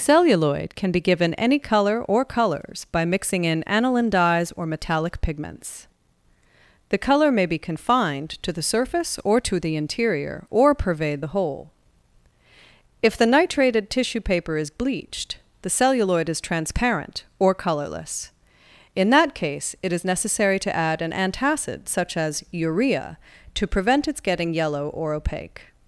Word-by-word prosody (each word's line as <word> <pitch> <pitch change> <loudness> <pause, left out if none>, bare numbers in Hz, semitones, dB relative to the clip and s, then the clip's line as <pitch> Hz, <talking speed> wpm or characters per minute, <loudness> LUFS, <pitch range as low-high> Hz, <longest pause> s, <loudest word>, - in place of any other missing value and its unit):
Celluloid 245 - +4
can 195 - -3
be 180 0 +1
given 175 -2 +2
any 255 +6 +3
color 215 -2 +2
or 225 +7 +2
colors 230 -6 -2
by 165 -1 +1
mixing 185 0 0
in 160 -1 +1
aniline 240 +3 +2
dyes 170 -3 +3
or 170 - -5
metallic 160 +1 -3
pigments. 150 -2 -8 1.0
The - - +2
color 285 +3 +4
may 210 -9 +3
be 165 -2 -3
confined 160 - -1
to - - -3
the 170 -2 -7
surface 260 - 0
or 210 +4 +4
to 190 -6 -1
the 165 -2 -3
interior 155 +2 -2
or 275 +7 +6
pervade 155 - -3
the 155 0 -8
whole. 160 -5 -3 1.3
If 225 -2 +4
the 235 - +5
nitrated 260 - +4
tissue 250 -2 -1
paper 175 -5 -1
is 155 -1 -4
bleached 250 - -5 0.2
the - - 0
celluloid 205 -11 +3
is 160 -1 -2
transparent 175 +9 -2
or 190 0 +5
colorless. 150 - -5 0.6
In 190 +4 +3
that 300 +1 +6
case 150 -4 -4
it 185 - -2
is 175 +1 -3
necessary 195 +1 +2
to 195 0 -3
add 160 0 0
an 165 0 -3
antacid 250 - -2
such 180 -2 -2
as 155 +1 -2
urea 175 +10 -1 0.4
to 205 - -1
prevent 255 +12 +2
its 305 - -4
getting 175 -3 -1
yellow 150 -3 -2
or 155 -1 -4
opaque. 150 0 -8
185 Hz, 150 wpm, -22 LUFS, 165-235 Hz, 1.3 s, or